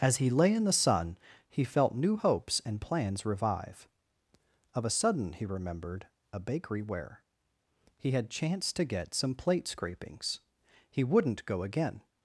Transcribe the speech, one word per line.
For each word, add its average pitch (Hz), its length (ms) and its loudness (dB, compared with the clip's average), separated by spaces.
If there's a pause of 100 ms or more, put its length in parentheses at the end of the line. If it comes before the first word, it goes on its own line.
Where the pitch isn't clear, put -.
As 131 160 4
he 127 140 4
lay 160 200 6
in 220 120 2
the 196 100 4
sun 85 440 2 (300)
he - 160 0
felt 131 300 2
new 175 240 0
hopes 170 500 0
and 107 160 -4
plans 104 440 -2
revive. 98 640 -2 (840)
Of 120 100 -2
a 113 60 2
sudden 147 420 2
he 107 140 -6
remembered 90 600 -6 (280)
a 101 40 -6
bakery 107 440 -4
where 104 400 -8 (760)
he 135 160 0
had 120 160 0
chanced - 480 -4
to 180 80 0
get 98 300 -4
some 131 200 0
plate 175 320 0
scrapings. - 760 -8 (500)
He - 120 -2
wouldn't 127 440 2
go 92 160 -2
again. 107 400 -4 (220)